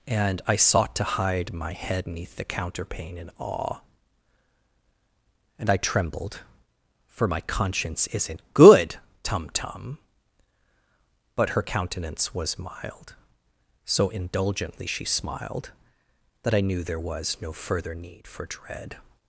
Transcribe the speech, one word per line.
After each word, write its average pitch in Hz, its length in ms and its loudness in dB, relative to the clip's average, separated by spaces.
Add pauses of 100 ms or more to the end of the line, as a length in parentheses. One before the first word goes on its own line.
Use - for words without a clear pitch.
And 101 400 0
I 110 80 2
sought - 400 4
to - 80 -2
hide 92 500 -2
my 82 200 -6
head 90 380 -4
'neath 87 300 -10
the - 80 -6
counterpane 87 720 -6
in 85 220 -12
awe, - 400 -6 (1800)
And 104 120 0
I 98 80 4
trembled - 640 -4 (680)
for - 180 -2
my 82 140 -2
conscience - 680 -2
isn't - 340 -6 (100)
good! 139 440 12 (260)
(Tum 80 260 -4
tum!) 104 480 -8 (1400)
But 110 160 2
her 101 120 0
countenance 87 720 -4
was 82 240 -4
mild - 560 -12 (760)
so 98 200 2
indulgently 95 800 -4
she - 200 -6
smiled - 680 -6 (720)
That 110 120 2
I 101 60 4
knew 95 220 0
there 82 160 -4
was 82 420 -6
no 80 120 -8
further 82 420 -4
need 85 320 -14
for - 200 -12
dread! - 500 -12 (320)